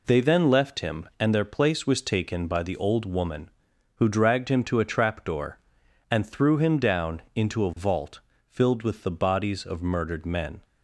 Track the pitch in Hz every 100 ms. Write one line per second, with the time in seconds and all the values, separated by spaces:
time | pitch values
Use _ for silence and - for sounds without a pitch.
0 | - 123 127 175 160 131 135 - 82 78
1 | 87 _ 110 107 104 - 147 160 - -
2 | - 98 85 87 85 87 85 87 98 117
3 | 104 90 87 76 80 _ _ _ _ _
4 | 117 104 110 127 127 131 120 120 104 -
5 | 110 107 - 78 71 - _ _ _ _
6 | _ 113 104 - 143 151 160 156 120 90
7 | 80 82 - - 107 113 95 82 98 85
8 | 71 - _ _ _ - 127 117 113 -
9 | 95 85 95 95 101 98 - 87 90 90
10 | 82 82 82 87 76 80 _ _